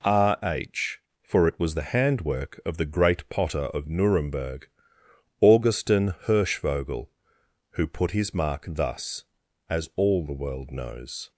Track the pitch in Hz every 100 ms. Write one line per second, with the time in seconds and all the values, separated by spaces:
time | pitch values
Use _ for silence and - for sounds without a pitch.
0 | 101 104 101 - 95 71 - - - -
1 | _ _ _ 98 82 - 85 78 71 123
2 | 139 131 76 65 71 - - 82 78 85
3 | 87 87 - - 87 76 69 76 76 85
4 | 101 92 73 69 65 65 - _ _ _
5 | _ _ _ _ 101 113 113 - - 101
6 | 101 - - 107 95 - 76 71 69 60
7 | 57 _ _ _ _ _ _ - 78 -
8 | 90 104 101 92 76 69 - 78 67 62
9 | - - _ _ _ _ _ 82 80 -
10 | 101 95 76 69 69 65 65 65 60 58
11 | 64 - -